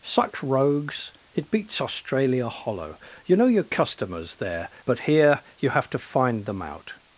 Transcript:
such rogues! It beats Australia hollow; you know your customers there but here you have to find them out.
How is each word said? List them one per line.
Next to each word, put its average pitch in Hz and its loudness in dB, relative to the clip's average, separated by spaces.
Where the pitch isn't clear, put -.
such - -2
rogues! 143 0
It - -6
beats 214 -2
Australia 127 -2
hollow; 85 -8
you 185 4
know 240 6
your 220 4
customers 92 -2
there 87 -6
but 123 0
here 151 4
you 135 0
have 135 0
to - -4
find 120 0
them 98 -6
out. 78 -12